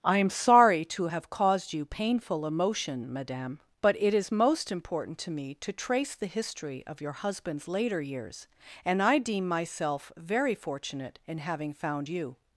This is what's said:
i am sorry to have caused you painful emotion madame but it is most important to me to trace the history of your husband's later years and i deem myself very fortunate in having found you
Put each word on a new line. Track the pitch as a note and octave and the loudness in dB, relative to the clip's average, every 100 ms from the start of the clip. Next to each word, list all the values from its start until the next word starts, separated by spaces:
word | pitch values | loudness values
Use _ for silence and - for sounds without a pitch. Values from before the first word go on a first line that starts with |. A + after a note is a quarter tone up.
i | - G3 | 4 4
am | G3 | 4
sorry | - - A#3+ A#3 E3 | 2 8 10 10 6
to | E3 - E3 | -2 -4 -2
have | E3 - | -4 -8
caused | - G3 F#3+ - | 2 4 4 0
you | D#3 C#3+ | -6 -6
painful | - A3 A#3+ - E3 D3+ | -4 0 0 0 -4 -2
emotion | D#3+ F#3+ G#3+ - B2+ A#2+ | 0 0 0 -6 -6 -6
madame | C3 C3+ B2+ C3 C#3+ _ _ | -8 -6 -8 -8 -10 _ _
but | G3+ G#3 | 2 4
it | G3+ | 2
is | G#3 F#3+ | 2 0
most | G#3+ A#3+ D#4+ - | 2 4 2 -2
important | F3+ - D#3+ A2 - | -6 -4 -6 -6 -8
to | - | -8
me | D#3 C3+ C#3+ | -6 -8 -8
to | - | -10
trace | G3 - B3+ C#4 - | -8 -2 -2 -2 -6
the | G3 | -6
history | A3 - - D3+ C3 - | -6 -6 -8 -8 -8 -12
of | D3 | -8
your | D3 | -8
husband's | C#3 G3+ G3 F3 D3 - | -4 -6 -4 -8 -8 -4
later | F#3+ A#3+ F#3 | -2 -2 -2
years | C#3+ C3 G#2 - - _ - - | -4 -6 -8 -12 -20 _ -20 -8
and | - F#3+ | -2 2
i | G3+ D4 | 4 4
deem | A3+ G3+ F#3 | 2 -2 0
myself | E3+ E3 - D#3 C#3+ - - | -2 -2 -4 -2 -2 -8 -18
very | E3 A3 C#4 G3+ | -2 0 0 -2
fortunate | - C#3 - C#3 C3 - - | -6 -8 -8 -8 -10 -12 -10
in | D#3 | -8
having | D3+ D#3 D3+ | -6 -4 -6
found | D3 D#3+ D3 C#3+ | -4 -4 -4 -4
you | F3 C#3 B2+ _ | -6 -6 -10 _